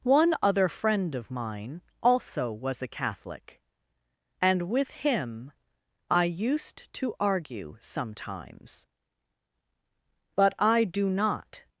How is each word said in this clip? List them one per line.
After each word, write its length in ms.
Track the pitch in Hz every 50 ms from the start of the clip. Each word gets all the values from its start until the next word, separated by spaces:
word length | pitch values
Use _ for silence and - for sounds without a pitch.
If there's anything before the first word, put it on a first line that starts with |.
| _
One 300 | 247 269 294 320 349 330 -
other 260 | - 202 190 196 190
friend 460 | 175 - - - 220 214 202 190 170 139
of 160 | 127 113 -
mine 540 | 127 127 117 110 107 104 104 120 151 175 _ _ _ _
also 500 | - 247 247 247 - - - 156 127 120
was 300 | 110 110 127 131 127 -
a 60 | 127
Catholic, 720 | - - - 127 117 98 - _ 92 78 67 _ - - _ _ _ _ _ _ _ _ _ _ _ _ _ _ _ _ _
and 220 | 185 185 190 180 175
with 260 | 175 220 262 277 - - - -
him 460 | 302 254 190 135 117 113 110 123 143 _ _ _ _ _ _ _ _ _ _ _ _
I 160 | - 175 175
used 680 | 175 170 165 214 247 285 302 - - - - - _ -
to 200 | - 262 254 - _
argue 560 | 208 202 196 180 151 - 127 104 85 76 78 -
sometimes. 1080 | - - - 151 127 110 107 - - 110 98 90 76 - - - - - - - - _ _ _ _ _ _ _ _ _ _ _ _ _ _ _ _ _ _ _ _ _ _ _ _ _ _ _ _ _ _
But 200 | - 196 196 -
I 280 | - 208 214 226 233 226
do 220 | 180 - 202 202
not 580 | 190 185 190 214 214 151 101 - _ - - - _ _ _